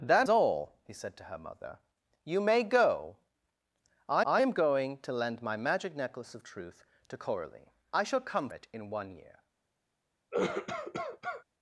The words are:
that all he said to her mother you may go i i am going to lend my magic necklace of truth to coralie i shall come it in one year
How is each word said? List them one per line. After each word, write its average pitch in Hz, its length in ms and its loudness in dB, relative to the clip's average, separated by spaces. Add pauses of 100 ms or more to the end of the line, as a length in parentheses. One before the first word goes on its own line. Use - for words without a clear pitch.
that 185 240 6
all 110 460 4 (100)
he 107 100 -16
said - 240 -10
to 95 80 -18
her 92 120 -10
mother - 400 -12 (460)
you 180 180 0
may 226 220 4
go 139 540 4 (920)
i 170 160 4
i 180 160 4
am 262 100 4
going 139 520 2
to 135 100 -6
lend 117 300 -2
my 107 140 -2
magic 160 380 -2
necklace 127 400 -8
of 110 80 -14
truth - 420 -14 (240)
to - 100 -10
coralie 82 520 -6 (220)
i 190 120 4
shall 262 180 0
come 160 300 -2
it - 200 -16
in 107 180 -10
one 101 220 -6
year - 300 -20 (2250)